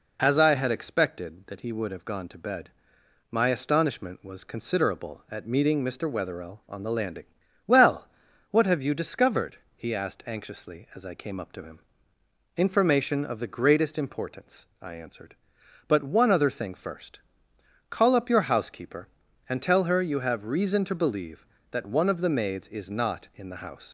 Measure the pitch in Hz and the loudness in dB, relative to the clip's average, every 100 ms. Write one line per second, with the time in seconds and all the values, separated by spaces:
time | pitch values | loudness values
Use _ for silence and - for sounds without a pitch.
0 | _ - 135 143 156 135 135 113 - - | _ 0 2 6 4 4 0 -2 -2 0
1 | 156 - 85 85 - 98 120 110 107 92 | 0 0 -10 -10 -14 -10 -6 -4 -4 -6
2 | - 101 90 82 104 92 82 _ _ _ | -6 -6 -8 -10 -8 -8 -10 _ _ _
3 | _ _ _ 113 123 123 - 151 160 - | _ _ _ 0 2 0 0 2 2 -2
4 | 90 92 95 95 - 113 - 180 131 85 | -10 -10 -14 -14 -10 -10 -2 0 2 0
5 | 82 73 _ 110 113 131 147 151 127 127 | -8 -10 _ -10 -2 2 2 2 -2 -4
6 | 160 117 92 87 87 104 _ 101 107 117 | -4 -2 -4 -6 -10 -14 _ -8 -4 -2
7 | 98 76 - _ _ _ - 254 190 90 | -2 -6 -16 _ _ _ 2 6 6 4
8 | - _ _ _ _ 214 196 170 135 139 | -12 _ _ _ _ 2 4 2 0 -2
9 | 131 - 254 170 80 - _ _ 117 107 | -4 2 2 2 -4 -8 _ _ -4 -2
10 | 98 - - 110 101 101 - 85 - 95 | -4 -6 -8 -8 -8 -12 -12 -16 -14 -12
11 | 95 87 107 95 87 - 80 80 _ _ | -12 -10 -8 -8 -8 -12 -14 -18 _ _
12 | _ _ _ _ _ - 185 202 180 139 | _ _ _ _ _ 0 2 4 4 2
13 | - 143 143 113 110 - 135 151 156 - | 2 -4 -4 -6 -6 2 4 6 4 -2
14 | 139 - 92 - - - - _ 92 85 | -6 -6 -8 -10 -18 -20 -20 _ -12 -12
15 | 80 - 82 - _ _ _ - _ 151 | -12 -16 -20 -20 _ _ _ -20 _ 0
16 | 139 190 240 180 143 - 98 90 - 78 | 2 2 4 4 2 0 -8 -8 -12 -12
17 | - - _ _ _ _ _ _ _ - | -16 -20 _ _ _ _ _ _ _ 4
18 | 240 247 247 233 143 117 - - 85 85 | 6 6 4 2 4 2 2 -12 -12 -12
19 | - _ _ _ - 127 - 185 170 180 | -14 _ _ _ -6 -4 4 4 4 0
20 | 180 143 127 117 107 147 202 202 190 170 | 0 -2 -2 -4 -2 0 2 0 0 0
21 | 160 104 85 78 _ _ _ 123 101 127 | 0 0 -8 -12 _ _ _ -8 -2 0
22 | 185 175 175 135 104 95 - 107 92 104 | 2 0 0 0 0 -4 -8 -10 -6 -4
23 | 117 85 - - 95 90 90 71 - | -2 -4 -12 -16 -12 -10 -12 -14 -16